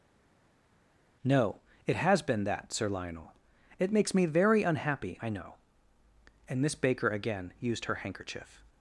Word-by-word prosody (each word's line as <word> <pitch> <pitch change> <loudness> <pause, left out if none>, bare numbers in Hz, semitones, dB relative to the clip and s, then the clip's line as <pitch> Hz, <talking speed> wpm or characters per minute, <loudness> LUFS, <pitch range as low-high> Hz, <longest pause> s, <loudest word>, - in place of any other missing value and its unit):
No, 135 0 +3 0.3
it - - +1
has 190 +1 +4
been 115 -8 -1
that, 100 - -4
Sir 110 - 0
Lionel. 90 -5 -7 0.4
It 185 +3 0
makes 205 -2 +3
me 185 -2 +5
very 205 +7 +5
unhappy, 145 - -1
I 115 - -5
know;" 100 -7 -8 0.9
and 130 - -2
Miss 150 0 +1
Baker 130 -4 +2
again 100 -3 -5
used 120 -4 -3
her - - -1
handkerchief. - - -10
130 Hz, 145 wpm, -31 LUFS, 100-170 Hz, 0.9 s, me